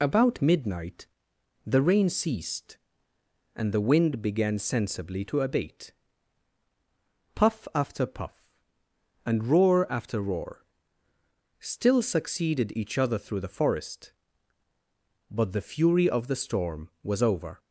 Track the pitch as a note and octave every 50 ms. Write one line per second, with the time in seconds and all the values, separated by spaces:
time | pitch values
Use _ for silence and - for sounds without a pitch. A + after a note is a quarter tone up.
0 | D3+ C#3 D3+ G#3+ B3 B3 A#3+ - C#3 D3+ F3 F3 B2 A2 F#2 E2+ E2 F2+ - -
1 | - _ _ _ _ _ _ _ _ _ _ _ _ A2 A#2 C3+ C#3 E3 G3 G#3+
2 | G3 F3 - - - E3+ B2+ F2 - - - - _ - - _ _ _ _ _
3 | _ _ _ _ _ _ _ _ _ _ _ - A2+ G#2 G2 G#2+ G#2 A2+ C#3+ E3
4 | E3+ D#3+ C#3+ A#2 G#2 G#2 G2+ A2+ G#2+ G#2 G#2+ G#2 - - - A#2+ G#2 G2 - -
5 | E2+ F2 F#2 F#2+ G2+ - - C#3+ C3+ C3 C3+ C3 D#2+ - _ _ - - _ _
6 | _ _ _ _ _ _ _ _ _ _ _ _ _ _ _ _ _ _ _ _
7 | _ _ _ _ _ _ _ - G#3 A3 - - - - - D3+ C#3+ - - -
8 | C3 B2+ _ - E2+ - _ _ _ _ _ _ _ _ _ _ _ _ _ _
9 | _ _ _ _ _ - A2+ A2 A2 A#2+ C#3+ F3 F#3+ F#3 F3+ F3+ F3+ - A#2+ A#2
10 | - - - G#2+ G2+ G2 F#2 E2+ D2 - - _ _ _ _ _ _ _ _ _
11 | _ _ _ _ _ _ _ _ _ _ _ _ - - - _ - A#3+ C4+ B3+
12 | A3 - - D#3+ - - - - E3+ D#3+ D#3 C3 A2+ G#2 - A2+ G#2+ - - D3
13 | C3 A#2+ A#2 G2+ - - A2 G2 F2+ F2+ - - D#3 C3+ G2 D2+ - - - _
14 | - - _ _ _ _ _ _ _ _ _ _ _ _ _ _ _ _ _ _
15 | _ _ _ _ _ _ G#2 G#2+ A2 F#2+ F#2 G#2 - - - - D#3+ E3+ E3+ F3+
16 | F3 F3 - A#2+ A#2+ B2+ C3+ - - - A#2+ G2 F2 E2+ D#2+ D#2 D#2 - _ _
17 | - G#2 G#2 G2 A#2+ A2+ G2 E2 F2 D#2+ E2 _ _ _